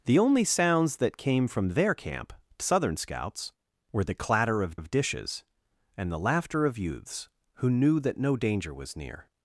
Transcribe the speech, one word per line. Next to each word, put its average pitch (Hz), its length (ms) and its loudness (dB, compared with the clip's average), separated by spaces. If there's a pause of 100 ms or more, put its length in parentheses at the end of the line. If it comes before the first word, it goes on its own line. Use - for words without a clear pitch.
The 127 120 6
only 254 260 6
sounds 165 540 2
that - 200 0
came 131 300 2
from 98 220 0
their 175 240 2
camp 67 400 -8 (240)
to - 80 -8
Southern 143 340 2
scouts - 560 -8 (400)
were 104 120 0
the 90 100 -4
clatter 110 480 2
of 85 160 -4
of 80 160 -12
dishes 127 520 -2 (540)
and 90 160 -4
the 80 60 -4
laughter 151 480 0
of 123 100 -2
youths 82 540 -8 (300)
who 127 100 2
knew 139 300 4
that 135 180 -2
no 139 180 0
danger 104 380 -2
was 67 200 -12
near. 65 360 -12 (140)